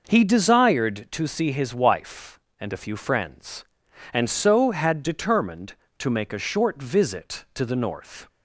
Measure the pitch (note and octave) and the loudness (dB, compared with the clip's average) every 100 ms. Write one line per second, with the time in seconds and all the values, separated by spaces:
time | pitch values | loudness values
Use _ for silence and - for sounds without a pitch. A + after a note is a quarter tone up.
0 | - A3+ G3 A#3 F3+ A#3+ B3 C#3 A2+ G#2 | 4 4 6 4 4 6 6 4 0 -4
1 | - - D#3 - D#3+ C3+ B2+ A#2+ B2 E2+ | -10 -6 -6 -2 -4 -2 -4 2 4 4
2 | - - - - _ _ G#2 F#2+ - G#2 | -2 -18 -20 -20 _ _ -8 -8 -8 -8
3 | - B2+ E2 B1+ - - _ _ _ - | -2 -2 -2 -12 -18 -18 _ _ _ -20
4 | - A#2+ A#2+ - G#3 A3 C4 E3+ D#3+ D#3+ | -6 -2 -2 2 4 4 2 0 -2 0
5 | C#3+ E3 G3 A3 F#2 E2 G2 - _ _ | -4 -6 0 0 -2 -10 -14 -18 _ _
6 | C3+ A2+ G#2 G#2 - G#3 A#3 - B2+ F#3 | -2 -2 -2 -6 -4 0 -2 -2 -2 0
7 | D3+ F#2 - - _ - A#2+ B2+ A2+ D2+ | 0 -4 -12 -16 _ -6 -2 0 -2 -4
8 | - - - _ | -14 -20 -20 _